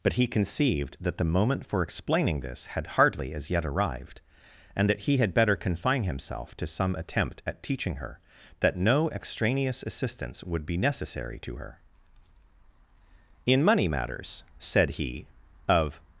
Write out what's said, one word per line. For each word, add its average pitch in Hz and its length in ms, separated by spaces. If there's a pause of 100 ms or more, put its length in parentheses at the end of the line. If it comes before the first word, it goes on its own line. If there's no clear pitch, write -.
But 87 100
he 123 140
conceived 98 720
that 87 180
the 92 60
moment 95 420
for 92 180
explaining 113 560
this 64 280
had 80 200
hardly 80 460
as 76 160
yet 85 160
arrived, 71 560 (540)
and 101 140
that 104 120
he 143 160
had 107 160
better 107 220
confine 107 480
himself 67 520
to - 120
some 95 280
attempt - 500
at - 180
teaching 98 340
her 60 220 (420)
that 85 160
no 127 340
extraneous 127 720
assistance - 600
would 82 220
be 85 120
necessary 73 640
to - 180
her. - 240 (1600)
"In 131 180
money 180 240
matters," - 560 (140)
said 85 340
he, 64 360 (400)
"of 80 340 (180)